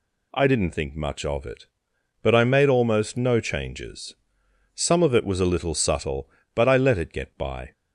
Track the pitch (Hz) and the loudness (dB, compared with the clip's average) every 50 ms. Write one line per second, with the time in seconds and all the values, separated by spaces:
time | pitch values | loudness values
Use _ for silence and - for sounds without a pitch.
0 | _ _ _ _ _ _ - 135 139 139 135 117 95 82 - - 78 69 69 78 | _ _ _ _ _ _ -2 0 2 2 4 2 0 -2 -2 -4 -6 -6 -6 -6
1 | 76 71 67 - - 73 71 69 69 64 55 - - _ _ _ _ _ _ _ | -6 -6 -6 -6 -6 -6 -6 -6 -8 -10 -14 -14 -18 _ _ _ _ _ _ _
2 | _ _ _ _ - 110 113 117 117 123 135 139 143 139 131 123 120 117 110 107 | _ _ _ _ 2 4 4 4 4 4 4 4 4 4 4 2 2 2 2 0
3 | 107 - - 123 123 127 120 113 - - - 73 67 64 62 62 62 57 50 - | 0 -2 -4 -2 0 0 0 0 0 -2 -6 -6 -6 -8 -10 -12 -14 -14 -14 -16
4 | - - - _ _ _ _ _ _ _ _ _ _ _ _ - - - 170 175 | -16 -18 -18 _ _ _ _ _ _ _ _ _ _ _ _ -6 0 0 2 2
5 | 175 147 123 110 - 98 95 90 92 90 87 82 - 85 78 - - - 78 71 | 4 4 4 2 2 2 0 0 2 2 2 0 -2 -4 -4 -2 -2 -2 -2 -2
6 | - 73 67 67 - _ _ _ _ _ _ 113 117 127 135 131 131 135 120 90 | -4 -6 -6 -6 -8 _ _ _ _ _ _ 2 2 4 4 4 4 2 2 0
7 | 80 - - 67 65 _ _ _ 71 67 65 64 65 - _ _ _ _ | -2 -6 -6 -10 -10 _ _ _ -8 -6 -6 -10 -12 -14 _ _ _ _